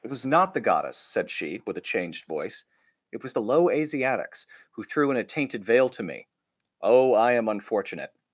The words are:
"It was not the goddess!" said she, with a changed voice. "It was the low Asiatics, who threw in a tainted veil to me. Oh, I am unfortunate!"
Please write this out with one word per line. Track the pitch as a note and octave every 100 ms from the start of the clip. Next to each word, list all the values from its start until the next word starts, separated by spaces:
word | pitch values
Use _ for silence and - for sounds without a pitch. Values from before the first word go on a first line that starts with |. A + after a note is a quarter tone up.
"It | A#2
was | C3+
not | C3+ D#3+ F#3
the | D3
goddess!" | G#2+ E2 C#2 -
said | - - F2+
she, | - D#2 -
with | - F2+
a |
changed | - A2 F2 D#2
voice. | - D#2+ E2+ - - _ _ _ _
"It | -
was | C3
the | C3
low | G#2+ D3 F3
Asiatics, | C3+ D3+ C#3+ C3 A#2 - - - - _
who | -
threw | G#2 D#3 C#3+
in | B2+
a |
tainted | - D#3 C#3 A#2
veil | G2 B2 C3
to | -
me. | F#2 A#1+ - _ _ _ _ _
Oh, | G2 B2 C3
I | A2 A#2+
am | A#2+ A2
unfortunate!" | G#2 - G#2+ F#2+ E2+ C#2 _ _